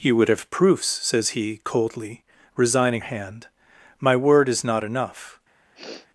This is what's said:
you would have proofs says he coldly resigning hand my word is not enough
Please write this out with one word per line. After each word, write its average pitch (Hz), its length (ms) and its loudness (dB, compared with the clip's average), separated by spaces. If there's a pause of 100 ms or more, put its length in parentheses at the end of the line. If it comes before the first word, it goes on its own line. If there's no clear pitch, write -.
you 127 120 4
would 113 140 4
have 107 200 0
proofs - 380 2
says - 420 -2
he 107 340 -6
coldly 113 600 -4 (320)
resigning 123 460 2
hand 104 480 -12 (520)
my 131 160 4
word 143 320 4
is 117 160 -2
not 113 220 -2
enough 113 560 -10 (760)